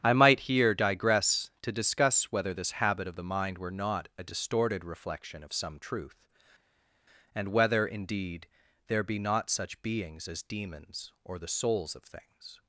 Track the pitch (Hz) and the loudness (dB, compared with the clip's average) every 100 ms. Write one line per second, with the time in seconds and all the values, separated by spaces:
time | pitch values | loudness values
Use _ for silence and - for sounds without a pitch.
0 | 117 123 139 135 - 127 117 98 104 95 | 6 8 8 8 2 4 4 4 2 2
1 | 113 107 - - - _ - 110 107 - | 4 4 4 0 -4 _ -6 -2 -4 2
2 | 139 - - 104 95 92 87 - 107 98 | 4 4 2 -2 -2 -4 -6 0 0 2
3 | 92 87 90 95 95 90 90 95 104 98 | -4 -6 -4 -2 -2 -4 -6 -4 -2 -2
4 | - - 90 92 - 117 117 98 85 82 | -6 -14 -10 -8 -2 2 2 0 -6 -10
5 | 90 78 - 78 76 - 85 76 - 113 | -8 -8 -10 -14 -8 -6 -6 -10 -8 -6
6 | 71 _ _ _ _ _ _ _ _ _ | -8 _ _ _ _ _ _ _ _ _
7 | _ - _ 107 101 110 113 113 107 104 | _ -20 _ -6 0 2 4 4 0 -4
8 | 92 101 92 85 - _ _ _ _ 110 | -6 -4 -4 -8 -14 _ _ _ _ -2
9 | 107 104 101 107 - - 95 - 110 110 | 0 -2 0 -2 0 -4 -4 -6 -4 -4
10 | 85 78 92 82 - 104 101 78 - - | -6 -10 -10 -10 -8 -8 -8 -10 -14 -14
11 | - _ - 90 82 - 120 107 78 - | -14 _ -12 -10 -6 -2 0 0 -2 -10
12 | - - - _ - - | -14 -18 -18 _ -20 -20